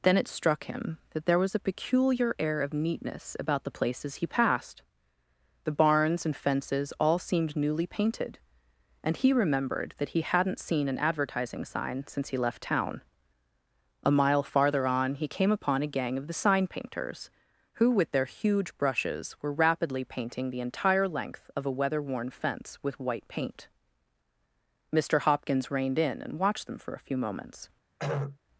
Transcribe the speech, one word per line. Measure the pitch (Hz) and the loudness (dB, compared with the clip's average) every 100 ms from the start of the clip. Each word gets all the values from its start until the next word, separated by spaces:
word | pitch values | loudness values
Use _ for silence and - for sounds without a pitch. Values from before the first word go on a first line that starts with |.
Then | 185 190 | 6 4
it | - | 2
struck | - 160 151 | 0 2 2
him | - - - 160 _ | -4 -6 -6 -8 _
that | 156 | -2
there | 170 175 | 2 4
was | 190 | 2
a | 208 | 0
peculiar | - - - 254 262 247 240 - | -4 -6 0 2 2 2 -2 0
air | 156 151 | -2 0
of | 143 | -2
neatness | 151 160 165 - - - - | 0 -2 -2 -6 -8 -10 -6
about | 147 143 | -2 -2
the | - | -4
places | - 123 123 143 | -2 -2 -2 -8
he | - 170 | -6 -2
passed. | - 220 123 - - _ _ _ _ _ _ _ _ | 2 2 2 -2 -20 _ _ _ _ _ _ _ _
The | - | -6
barns | 151 156 151 156 165 | 4 6 6 4 2
and | 160 | -2
fences | 147 - 135 - 139 143 - | 0 0 0 0 -2 -2 0
all | 151 170 | 2 2
seemed | - 170 160 | 0 0 0
newly | 147 147 151 | 0 0 0
painted, | 175 - 214 - - - _ _ _ _ _ _ | -4 0 -2 0 -8 -8 _ _ _ _ _ _
and | - | -2
he | 165 262 | 2 4
remembered | 262 185 135 135 82 82 - | 4 4 2 0 -4 -4 -4
that | - | -2
he | 165 | -2
hadn't | - 180 185 - | 2 2 2 -2
seen | - 156 139 | -2 0 0
an | 131 | 0
advertising | 156 156 143 123 123 - | 0 0 -2 -2 -4 -6
sign | 120 - 131 131 139 | -6 -4 -4 -6 -6
since | - 139 | -6 -2
he | 127 | 0
left | 120 - | 0 -2
town. | - 143 101 - _ _ _ _ _ _ _ _ _ _ | -2 -2 0 -6 _ _ _ _ _ _ _ _ _ _
A | 143 | 2
mile | 143 139 143 | 4 4 2
farther | 143 139 143 147 131 | 2 2 4 2 2
on | 127 131 | 2 0
he | 139 151 | -2 -6
came | - 190 | 0 0
upon | 208 - 135 | 2 0 0
a | 147 | 0
gang | 139 123 131 | -2 -2 -4
of | |
the | 147 | -6
sign | 170 208 190 | 0 2 4
painters, | 185 - - - 65 - - _ _ _ _ | 2 -4 -8 -6 -6 -8 -16 _ _ _ _
who | - 240 | 2 4
with | 226 165 | 4 2
their | 135 | 0
huge | 135 - 208 202 185 _ | 0 -2 0 2 -2 _
brushes | 139 131 - 76 - - | 0 0 -2 -4 -8 -6
were | 147 | -4
rapidly | 147 160 165 156 131 | 2 4 4 -2 -2
painting | 127 - 117 - 131 | -4 -6 -6 -4 -4
the | 127 | -4
entire | 123 - 190 190 196 | -6 0 2 2 0
length | 151 107 - - | -2 -6 -10 -8
of | - 139 | -4 -4
a | |
weather | 131 139 151 | 0 0 0
worn | 143 127 123 | -2 -4 -4
fence | - 147 104 - - | -4 -4 -4 -10 -6
with | 143 - | -6 -4
white | 127 117 _ | -4 -4 _
paint. | - 139 - - _ _ _ _ _ _ _ _ _ _ _ _ | -6 -6 -8 -20 _ _ _ _ _ _ _ _ _ _ _ _
Mister | 156 - 151 | 0 2 2
Hopkins | - 147 - 135 123 | 4 2 2 -2 0
reined | 139 135 135 | -2 0 0
in | 151 87 | 0 -2
and | - 160 | -8 -2
watched | 190 208 | -2 -2
them | - - | -8 -10
for | - | -8
a | - | -10
few | - 131 | -6 -4
moments. | 113 98 - - - _ _ _ 147 139 139 - _ | -2 -4 -10 -16 -20 _ _ _ -4 -2 -4 -10 _